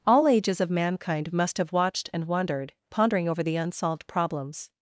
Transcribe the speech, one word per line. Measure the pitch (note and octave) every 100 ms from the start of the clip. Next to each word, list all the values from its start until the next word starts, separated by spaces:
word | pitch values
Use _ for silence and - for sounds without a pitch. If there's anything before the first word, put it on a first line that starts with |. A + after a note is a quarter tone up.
All | - B3+ D#4
ages | A#3 G3+ F#3
of | F3
mankind | F3 E3+ F3+ - D#3 D#3
must | E3+ F3 -
have | E3+
watched | F3+ F#3 - -
and | E3+
wondered, | E3 F3+ F3+ C#3 C3+ _ _
pondering | - A3+ G3+ E3+
over | E3
the | D#3+
unsolved | E3 E3 - E3+ D#3+ -
problems. | F#3 E3+ D3+ C#3 D#3 - _ _